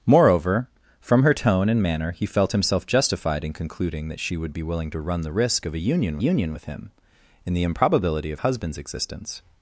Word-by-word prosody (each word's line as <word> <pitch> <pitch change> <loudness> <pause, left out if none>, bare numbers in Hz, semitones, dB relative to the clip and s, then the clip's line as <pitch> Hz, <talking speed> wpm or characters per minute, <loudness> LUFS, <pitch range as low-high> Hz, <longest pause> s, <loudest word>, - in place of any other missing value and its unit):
Moreover, 90 +7 +6 0.3
from 120 - +4
her 150 0 +7
tone 95 -7 +2
and 115 -1 +3
manner 80 -2 -2
he 90 - -6
felt 100 -2 +1
himself 100 -3 +1
justified 75 -2 +1
in 75 - -5
concluding 80 0 -6
that 80 - -10
she 90 - -3
would 80 -2 -7
be 80 - -6
willing 80 -1 -5
to 80 - -6
run 85 +2 -4
the 80 -1 -7
risk 115 -1 +1
of 85 - -6
a 80 +1 -5
union 85 - 0
union 80 - +1
with 80 +1 -12
him, - - -12 0.6
in 90 - -2
the 90 - 0
improbability 80 -2 +1
of 75 - -10
husband's 110 - -3
existence. - - -7
85 Hz, 205 wpm, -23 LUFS, 80-95 Hz, 0.6 s, her